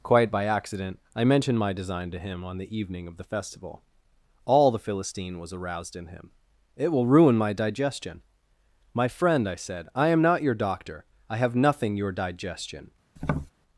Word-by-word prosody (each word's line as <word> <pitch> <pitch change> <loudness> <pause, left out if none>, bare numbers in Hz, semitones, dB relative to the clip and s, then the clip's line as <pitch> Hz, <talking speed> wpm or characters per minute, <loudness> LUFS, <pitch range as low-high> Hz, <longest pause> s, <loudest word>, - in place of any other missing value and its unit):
Quite 120 -3 +5
by 100 -1 0
accident 100 -3 -3 0.2
I 115 - -1
mentioned 135 -1 +4
my 100 -2 0
design 90 -2 -7
to 90 - -9
him 90 -2 -9
on 90 0 -9
the 95 +4 -10
evening 95 -5 -7
of 85 -1 -16
the - - -12
festival. - - -9 0.6
All 140 +1 +7
the 115 - -4
Philistine 95 -2 -7
was 85 +2 -13
aroused 90 -1 -8
in 90 -2 -12
him. 85 +1 -19 0.5
'It - - 0
will 135 -7 +2
ruin 140 -1 +8
my 105 -1 +1
digestion.' 110 +5 -3 0.7
'My 120 +1 +1
friend,' 150 - +2
I 90 - -6
said, 85 -4 -10
'I 150 +3 +4
am 165 -1 +5
not 170 +1 +5
your 135 -5 +1
doctor; 100 -5 -5 0.2
I 110 - -5
have 125 +1 0
nothing 125 -6 +3
your 100 -1 -3
digestion. 90 -1 -8
105 Hz, 180 wpm, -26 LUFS, 90-125 Hz, 0.7 s, ruin